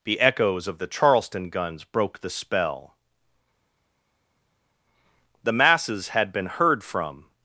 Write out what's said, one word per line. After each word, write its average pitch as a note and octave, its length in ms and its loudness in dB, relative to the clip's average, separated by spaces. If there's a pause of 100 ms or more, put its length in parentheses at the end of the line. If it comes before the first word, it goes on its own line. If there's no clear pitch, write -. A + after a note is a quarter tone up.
The G#2+ 160 -2
echoes G2+ 480 2
of F2 120 -8
the F#2 80 -6
Charleston G#2+ 600 2
guns E2+ 340 -6
broke - 380 -4
the F#2 80 -8
spell! D2+ 680 -4 (2500)
The A2+ 80 0
masses A#2+ 560 2
had G#2 240 0
been F#2+ 140 -2
heard D3+ 360 0
from! D2+ 440 -6 (180)